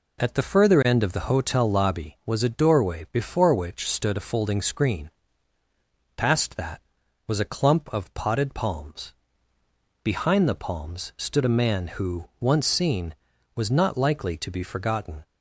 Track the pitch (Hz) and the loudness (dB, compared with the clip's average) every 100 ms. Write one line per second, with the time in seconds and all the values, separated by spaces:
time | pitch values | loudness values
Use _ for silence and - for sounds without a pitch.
0 | _ - 123 - - 196 208 170 123 123 | _ -4 -2 -2 2 4 6 6 6 4
1 | 101 98 - 131 127 127 113 98 98 90 | 2 -2 0 0 2 0 2 2 2 -2
2 | 78 _ - 113 120 117 156 151 95 82 | -10 _ -4 0 -2 2 4 4 2 -4
3 | - 123 - 180 180 117 85 - - - | -6 -6 -4 2 4 4 -2 -6 -6 -2
4 | 107 101 - 117 104 101 - - 143 90 | -2 -2 -4 -2 0 0 -2 0 -2 0
5 | 76 _ _ _ _ _ _ _ _ _ | -10 _ _ _ _ _ _ _ _ _
6 | _ - 120 156 - - 80 - _ _ | _ -2 2 2 0 -6 -10 -12 _ _
7 | _ _ - 104 104 - 139 160 - 110 | _ _ -4 -2 -2 2 4 4 0 -6
8 | - - 107 117 139 - 110 78 76 - | -6 -4 -2 0 -2 -2 -2 -2 -10 -14
9 | - _ _ _ _ _ _ _ _ _ | -16 _ _ _ _ _ _ _ _ _
10 | - - 156 196 165 - - 85 76 87 | -4 -2 0 2 2 0 -6 -8 -8 -10
11 | - - - 143 123 117 120 98 87 - | -12 -8 -2 0 2 2 2 0 -4 -4
12 | 92 87 - _ 120 156 - - 175 101 | -4 -4 -8 _ 2 2 2 0 0 -2
13 | 85 - _ _ _ - 107 139 185 - | -6 -12 _ _ _ -6 0 2 2 0
14 | 135 147 92 82 - 90 90 - 110 110 | 0 0 -4 -6 -6 -6 -6 -4 -2 -4
15 | - 76 - _ | -6 -14 -16 _